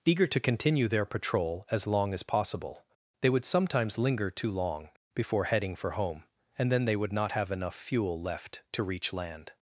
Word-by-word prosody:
Eager 170 +3 +6
to 135 - +2
continue 130 +2 +3
their 110 -2 +2
patrol 85 -2 -1
as 110 -4 +1
long 100 -1 +1
as 95 - -1
possible, - - -1 0.4
they 130 - +6
would 130 -1 +2
sometimes 135 - +3
linger 115 -5 +1
too 110 +3 -2
long 90 -5 -3 0.2
before - - 0
heading 100 -5 +1
for - - -4
home 85 -7 -3 0.3
and 125 0 +1
then 125 0 +4
they 110 -2 +3
would 105 0 -2
not 105 0 0
have 105 -2 -1
enough 90 -2 -4
fuel 100 -10 -2
left 85 0 -7
to - - 0
reach 95 0 -2
land. 85 -4 -8
105 Hz, 190 wpm, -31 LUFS, 95-125 Hz, 0.4 s, Eager